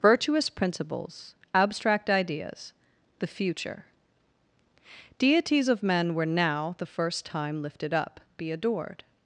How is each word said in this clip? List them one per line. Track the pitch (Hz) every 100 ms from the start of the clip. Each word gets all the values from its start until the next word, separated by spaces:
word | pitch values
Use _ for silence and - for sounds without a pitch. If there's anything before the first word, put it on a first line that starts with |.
Virtuous | 208 240 - 302 294
principles, | - 185 - 151 127 - - - _ _
abstract | 185 202 208 226 208 -
ideas, | 196 175 147 90 - - _ _ _ _ _
the | 175
future | - 190 160 - - - _ _ _ _ _ _ _ _ _ - - - _
Deities | 262 320 330 294 262
of | 226
men | 202 175 170
were | 165
now | 160 165 170 147 156 180
the | 175
first | - 170 -
time | - 160 147 151
lifted | 147 - 156
up | 156 - - _
be | - 160
adored. | 160 226 208 - 185 _ _